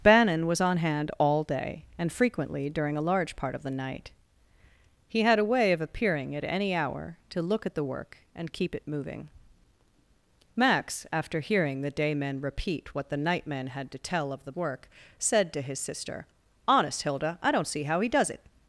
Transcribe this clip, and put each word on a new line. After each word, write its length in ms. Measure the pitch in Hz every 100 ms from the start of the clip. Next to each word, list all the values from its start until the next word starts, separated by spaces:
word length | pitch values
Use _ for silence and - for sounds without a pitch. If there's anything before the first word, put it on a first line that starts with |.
Bannon 440 | 208 226 226 165 165
was 140 | 170
on 160 | 180 180
hand 340 | 165 147 151 -
all 240 | 147 151
day, 420 | 156 131 - - - -
and 140 | 170
frequently 580 | - 247 - 143 147 143
during 280 | 160 147 151
a 40 |
large 340 | 160 190 165
part 180 | - 135
of 100 | 131
the 80 | 135
night. 400 | 135 131 131 - _ _ _ _ _ - _ _ _ _
He 140 | 226
had 180 | 220 220
a 60 |
way 260 | 214 254 208
of 100 | 170
appearing 540 | 156 - 220 151 135
at 80 | 143
any 300 | - 185 202
hour 440 | 175 143 147 160 165 _
to 100 | 180
look 240 | 170 214
at 100 | -
the 80 | -
work 340 | 139 127 - - _
and 180 | - 165
keep 200 | - 180
it 100 | -
moving. 440 | - 147 135 - 151 - - _ _ _ _ _ _ _ _ _ _
Max, 500 | - 254 165 - - -
after 280 | 160 - 160
hearing 420 | - 208 147 135
the 100 | 143
day 220 | 139 151
men 280 | 147 139 135
repeat 540 | 139 - - 156 -
what 140 | 143 139
the 80 | 143
night 280 | 151 175
men 220 | - 139 131
had 240 | 135 131
to 60 | 135
tell 360 | - 175 139
of 100 | 135
the 80 | - 156
work, 320 | 165 127 - - - _
said 340 | - 220 175
to 100 | 147
his 160 | 135 135
sister: 480 | - 151 - - - _ _ _ -
"Honest, 360 | 269 156 -
Hilda, 360 | 147 139 156 170
I 100 | 277
don't 160 | 277 160
see 160 | 151
how 160 | 143 165
he 80 | 226
does 220 | 285 190
it. 140 | - - _